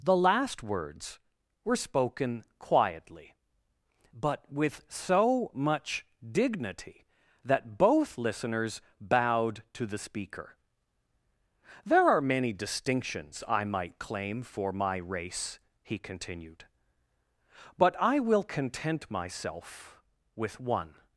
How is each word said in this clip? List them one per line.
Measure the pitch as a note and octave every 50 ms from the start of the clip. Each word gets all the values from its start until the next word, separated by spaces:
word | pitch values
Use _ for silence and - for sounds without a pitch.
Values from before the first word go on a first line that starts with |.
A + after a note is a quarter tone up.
| -
The | F#3 F#3+
last | F3+ F3+ F3+ G3 A#3+ F3+ - - - -
words | G#2 G#2 F#2 D#2 D2 D#2 - - - - - _ _ _ _ _ _ _ _ _
were | G#3 B3
spoken | A#3 - - - C#3 B2+ A#2 _ - C#3 B2 A#2+ A2+ G#2+ _ _
quietly, | _ - - E3 C3+ A2 F#2+ E2 E2 _ - F2 E2 C#2+ - _ _ _ _ _ _ _ _ _ _ _ _ _ _ _ _ -
but | A#2+ A2 D3 C#3 - _ _
with | C#3 C#3+ D3+ D3 - - _ _
so | - - - - F#3 F#3 G#3+ A#3+ C4 B3+ A3+ - -
much | B2+ C#3 D3+ D3+ C#3 _ - - - - _ _ _ A#2
dignity | A2+ A2+ F#3 B3 C#4 A3 F3 A#2+ G2 F2+ - - - - _ _ _ _ _ _ _ _ _ _
that | A#2+ C3+ A#2+ - A#2 G#2 -
both | F3 A3 D4 D#4+ D4+ - -
listeners | - A#2 A2+ G2+ - - A#2 A2+ A2+ A2+ A2 - - _ _ _ _
bowed | G#2 F#2 B2 B2 A#2+ A#2+ A#2 A#2 A2+ A2+ G#2+ G#2+ - _ -
to | - B2 G#2
the | G#2 G2+
speaker. | - - - G#2+ G2 - - - D2+ - - _ _ _ _ _ _ _ _ _ _ _ _ _ _ _ _ _ _ _ _ _ _ - - - _
"There | - D#4+ F#4 F4+ D#4
are | A3+ D#3+
many | C#3 C3+ C3 C3 B2+ A#2+
distinctions | G#2 F2 G#2 - - - - C3+ C3 B2+ B2 - - F#2+ D2+ D2+ - - - -
I | A2+ G#2 G#2
might | G#2 G2+ F#2 F2 F2 - _
claim | - - A#2 G2+ G2 G2+ G#2 B2 B2+
for | - - G#2+ G2 G2
my | F#2 G2 G2 F#2+ F#2 F#2
race," | F2 F2 F#2+ F2 E2+ F2+ - - - - - - _ _ _ _
he | _ - A2+ G2
continued; | - - F#2+ F2 - - F2+ E2+ E2 D#2+ E2 - - _ _ _ _ _ _ _ _ _ _ _ _ _ _ _ _ _ _ - - - _
"but | - F3+ F3+ F3+
I | - F#3 A3+ C#4 D4
will | B3 A3+ A3 G3+ G3
content | - - D3+ C#3 B2 - - - D#3 D#3+ D3+ - _
myself | G#2+ F#2 F2 F2+ - - - F#2 D#2+ E2+ - - - - - - - - _ _ _ _ _ _ _
with | A2 A2+ G2+ - -
one. | C3 A#2+ A#2+ F#2+ A2+ D#2 D2 - _ _ _